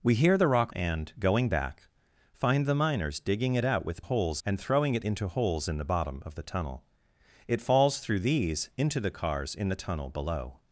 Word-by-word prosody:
We 120 0 +5
hear 170 +10 +6
the 190 -2 +5
rock 120 -4 +3
and, 80 -3 -3
going 115 +5 +3
back, - - -3 0.5
find 140 +3 +2
the 145 - +3
miners 140 - 0
digging 125 +6 0
it 120 0 +1
out 130 -2 +1
with 85 - -7
holes, 95 - -1
and 100 -1 0
throwing 140 +2 +2
it 115 - -2
into 105 0 -2
holes 90 - -1
in 80 -3 -2
the 75 - -4
bottom 75 -4 -2
of 80 -2 -12
the - - -9
tunnel. 75 -9 -6 0.6
It 120 - 0
falls 135 +2 +5
through 115 -8 -1
these 90 - 0
into 145 +1 +1
the 100 -4 -1
cars 75 -6 -4
in 100 -2 -2
the 95 - -4
tunnel 75 -8 -5
below. 70 -3 -6
100 Hz, 205 wpm, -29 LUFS, 80-130 Hz, 0.6 s, hear